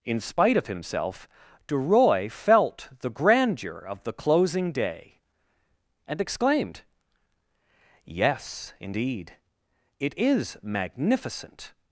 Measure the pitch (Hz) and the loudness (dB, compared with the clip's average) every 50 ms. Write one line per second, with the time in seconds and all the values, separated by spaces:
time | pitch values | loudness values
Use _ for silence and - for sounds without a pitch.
0 | _ 123 113 113 - - - - 180 226 254 185 - - 98 90 82 - - 85 | _ -4 -4 -4 -4 -4 0 2 4 4 4 2 0 -2 -8 -8 -6 -6 -4 -2
1 | 80 92 92 - - _ _ _ - - - _ _ - 151 135 131 151 202 233 | -2 -4 -6 -8 -18 _ _ _ -20 -20 -20 _ _ -4 -2 -2 2 4 4 6
2 | 262 202 110 92 98 110 - - - - 220 220 165 117 - - - - 131 - | 6 6 4 2 0 -4 -8 -4 4 6 6 6 6 2 -4 -12 -20 -20 -16 -8
3 | - 127 110 - 147 196 226 262 262 240 180 123 - 87 80 85 85 92 101 95 | -8 -8 -4 2 4 6 6 6 4 2 0 -4 -6 -10 -10 -10 -10 -10 -10 -6
4 | _ 117 - - - 151 156 170 185 175 151 175 185 175 143 131 110 90 82 82 | _ -8 -8 -2 2 2 4 4 4 2 0 -4 -4 -2 -2 -2 -2 -2 -4 -8
5 | - - _ _ _ _ _ _ _ _ _ _ _ _ _ _ _ _ _ _ | -16 -20 _ _ _ _ _ _ _ _ _ _ _ _ _ _ _ _ _ _
6 | _ - 151 160 196 - - - 240 269 294 294 - 87 80 - _ _ _ _ | _ -10 -6 -6 -6 -6 -2 0 2 2 2 2 0 -4 -8 -16 _ _ _ _
7 | _ _ _ _ _ _ _ _ _ _ _ _ _ _ _ _ _ _ _ _ | _ _ _ _ _ _ _ _ _ _ _ _ _ _ _ _ _ _ _ _
8 | _ - 82 87 101 135 135 - - - - - - - - _ - 98 101 107 | _ -12 -2 2 2 2 2 -2 -10 -14 -14 -14 -16 -18 -16 _ -10 -6 -4 -4
9 | 120 131 127 98 82 - - _ _ _ _ _ _ _ _ _ _ _ _ _ | -4 -4 -4 -8 -10 -14 -18 _ _ _ _ _ _ _ _ _ _ _ _ _
10 | 135 143 - - 220 269 285 208 117 - - - - 104 104 101 92 87 _ 123 | -6 -6 -2 0 2 2 2 2 0 -4 -8 -12 -8 -4 -4 -4 -4 -4 _ -2
11 | 143 202 262 - - 120 - - - - _ - - - _ _ _ _ | 0 0 0 0 -2 -8 -10 -10 -14 -16 _ -20 -20 -20 _ _ _ _